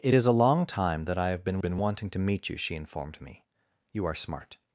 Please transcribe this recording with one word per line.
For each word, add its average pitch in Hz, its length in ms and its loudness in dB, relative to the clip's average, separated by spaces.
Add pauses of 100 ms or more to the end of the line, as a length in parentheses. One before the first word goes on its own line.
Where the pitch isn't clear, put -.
"It 131 140 4
is 127 120 6
a 123 60 6
long 127 340 4
time 85 400 0
that 90 140 -2
I 90 120 0
have 90 120 -4
been 95 160 -2
been 90 180 -2
wanting 104 320 -2
to - 100 -6
meet 98 300 -2
you," 85 80 -8
she - 180 -8
informed 76 460 -10
me. - 240 -18 (480)
"You 101 140 -4
are 80 80 -2
smart." - 420 -10 (180)